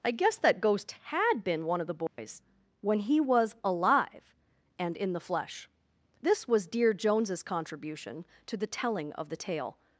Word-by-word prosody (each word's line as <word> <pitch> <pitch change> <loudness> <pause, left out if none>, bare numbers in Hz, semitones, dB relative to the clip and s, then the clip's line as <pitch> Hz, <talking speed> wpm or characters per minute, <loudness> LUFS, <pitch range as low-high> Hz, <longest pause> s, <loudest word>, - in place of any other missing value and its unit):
"I - - +2
guess 395 - +3
that - - +4
ghost 205 -2 +1
had 385 - +2
been 165 -4 -1
one 175 +2 0
of 170 - -3
the 175 - -5
boys 155 -9 -8 0.4
when 210 +1 +2
he 285 +9 +3
was 240 -6 +3
alive 195 +8 +2 0.5
and 170 -2 -3
in 195 -2 -2
the 175 - -3
flesh." - - -5 0.5
This 405 -1 +2
was 225 -5 +3
Dear 230 +6 +3
Jones's 210 -3 +1
contribution 155 -2 -7 0.2
to 225 - -6
the 215 0 -3
telling 195 - -3
of 160 +1 -9
the 160 - -7
tale. 170 -3 -6
200 Hz, 175 wpm, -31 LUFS, 165-230 Hz, 0.5 s, that